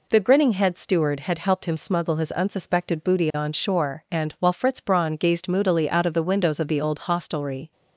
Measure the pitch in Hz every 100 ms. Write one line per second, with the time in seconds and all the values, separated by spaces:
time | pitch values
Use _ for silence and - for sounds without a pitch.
0 | _ 220 196 285 277 190 196 180 - 175
1 | 151 143 160 170 190 190 - 160 - 180
2 | 170 160 160 - 190 185 - 180 - 160
3 | 185 185 160 147 151 151 - 185 147 139
4 | _ 165 156 - 180 175 262 - - 180
5 | 160 156 170 170 - 185 196 165 156 170
6 | 170 160 160 196 175 151 151 151 156 156
7 | - 175 - 156 143 131 151 _ _